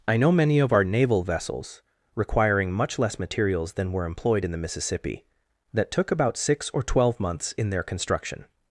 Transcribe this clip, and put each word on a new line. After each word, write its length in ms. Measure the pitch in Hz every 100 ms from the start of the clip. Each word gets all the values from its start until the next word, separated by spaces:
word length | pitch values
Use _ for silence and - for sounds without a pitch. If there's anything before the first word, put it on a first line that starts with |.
| -
I 100 | 113
know 140 | 143
many 260 | 175 151 147
of 160 | 135
our 100 | 107
naval 400 | 95 110 127 104
vessels, 600 | 90 82 - 64 - - _ _ _
requiring 560 | - 104 117 110 101 92
much 260 | 95 127 -
less 220 | 113 -
materials 540 | 90 - 101 90 85
than 180 | - 95
were 160 | 92 85
employed 360 | 85 120 107
in 80 | 87
the 60 | 82
Mississippi, 680 | 82 - - 90 - 50 _ _ _ _ _
that 180 | 110 101
took 180 | - 190
about 280 | 160 131 -
six 340 | - 147 -
or 100 | 147
twelve 380 | - 135 123 117
months 320 | 92 82 -
in 180 | - 107
their 140 | 95
construction. 600 | - 92 - 87 - - - _ _